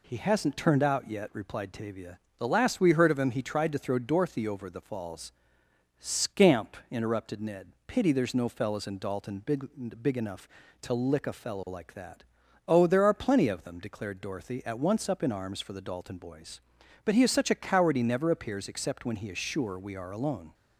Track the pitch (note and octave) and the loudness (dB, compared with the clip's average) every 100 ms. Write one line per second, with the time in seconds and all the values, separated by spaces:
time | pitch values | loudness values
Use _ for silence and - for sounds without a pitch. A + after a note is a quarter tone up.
0 | _ A#2+ F#3+ G#3+ D3+ - E3+ C#3+ C#3+ C3+ | _ -4 0 2 2 0 2 4 4 0
1 | G#2+ G#2+ G#2 - G2 A2+ G2+ - G#2+ F#2+ | -4 -8 -6 -8 -8 -8 -8 -10 -12 -12
2 | F2 F2+ _ _ A#2+ F#3 B3 - F3+ D#3+ | -14 -18 _ _ 0 2 0 4 6 8
3 | E3+ C#3 C3+ A#2+ - D3+ D#3+ C#3+ - B2+ | 6 4 0 0 -2 0 0 -2 -2 -2
4 | A#2+ E3 F3+ - G#2+ G2+ F#2+ F2 _ G2 | 2 0 0 -2 -4 -6 -10 -12 _ -10
5 | E2+ E2 - _ _ _ _ _ _ _ | -8 -12 -16 _ _ _ _ _ _ _
6 | - - - - F#3+ B2 G2+ - _ B2 | -6 -4 -4 6 6 6 -2 -16 _ -6
7 | A2+ A2+ - G#2 G#2+ G2 F#2 _ - B3+ | -2 -2 -4 -8 -8 -10 -16 _ -4 0
8 | F#3+ C3 B2 B2+ A#2+ - A2 G#2 G#2 G2 | 2 2 0 0 -2 -2 -4 -2 -6 -6
9 | G#2 G2+ A2+ G2 G#2 C#3+ C3+ - A#2 A2+ | -6 -6 -6 -8 -4 -4 -4 -10 -12 -2
10 | B2+ B2+ G#2+ F#2 - - - _ - A#2+ | -2 -2 -6 -8 -16 -20 -20 _ -4 0
11 | B2+ C#3+ - G2+ A#2+ G2 F#2 F2+ E2+ G2+ | 0 0 -2 -8 -8 -8 -8 -12 -12 -16
12 | F2 - _ _ _ _ - E3+ F3 F#3+ | -16 -18 _ _ _ _ 6 6 8 6
13 | G3+ G3+ - C4 C3 F2+ F2 F2 G2+ - | 6 4 4 4 4 0 -8 -12 -14 -8
14 | G#2+ F#2+ G2+ F#2 - B2+ A#2 A#2 D#3 A3 | -8 -8 -10 -10 -8 -8 -6 -2 0 0
15 | - F#3 D3 G2+ F#2+ G2 - G2 F#2+ F2+ | 0 0 0 -2 -6 -8 -10 -10 -8 -8
16 | - F#2 F2 D#2 D#2+ - _ _ - - | -8 -14 -14 -16 -18 -20 _ _ -20 -6
17 | - G#3+ B3+ - - - - F#3+ E3+ C3+ | 2 4 4 4 0 -2 2 4 4 4
18 | A#2 B2 E3 E3 - G2 G2 - - - | 0 0 0 -2 -4 -8 -8 -8 -8 -6
19 | B2 A2 G#2+ F2 - E3 A2 F#2 G2 F#2+ | -6 -6 -6 -8 -4 -4 -4 -6 -8 -10
20 | F2+ G#2 D3 A2+ D#2 _ _ | -10 -4 -4 -4 -10 _ _